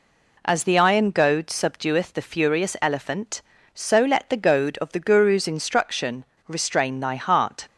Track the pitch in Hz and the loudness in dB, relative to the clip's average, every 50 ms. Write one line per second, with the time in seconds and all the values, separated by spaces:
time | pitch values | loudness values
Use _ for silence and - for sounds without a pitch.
0 | _ _ _ _ _ _ _ _ _ - 175 160 - 190 180 180 175 185 202 214 | _ _ _ _ _ _ _ _ _ -2 -2 0 0 2 4 4 4 4 4 2
1 | 214 202 170 - 151 143 147 156 160 - - - - 165 - _ - 156 151 165 | 0 0 2 2 4 4 2 0 -2 -6 -6 -2 -2 -4 -4 _ -4 0 0 0
2 | 180 - _ 156 - - - 165 156 147 151 160 190 196 - - - 156 143 139 | -2 -4 _ -10 -10 -6 -2 0 0 0 2 0 -2 -4 -4 -2 -2 -2 -2 -4
3 | - - 135 190 226 _ - - _ _ _ _ _ _ _ - - - 220 220 | -6 -6 -8 -8 -8 _ -12 -14 _ _ _ _ _ _ _ -12 -2 2 2 4
4 | 247 277 277 - - _ 254 220 190 180 147 139 139 147 143 - 160 - - 175 | 4 4 0 -2 -2 _ -6 0 2 2 2 2 0 -2 -4 -6 -8 -6 -6 -6
5 | 165 - 208 208 208 202 196 190 - 175 160 156 - - - 240 - - - - | 0 2 4 4 4 4 2 0 -2 -4 -6 -6 -6 -2 -2 -2 -2 -2 -6 -6
6 | 147 123 120 127 127 _ _ _ _ - 160 165 - - - 160 135 131 131 131 | -6 -6 -6 -8 -14 _ _ _ _ -10 -8 -6 -6 -2 0 0 0 0 -4 -6
7 | 135 131 131 127 - - 180 170 120 - - - - - _ | -6 -6 -6 -6 0 2 2 2 2 0 -4 -14 -20 -18 _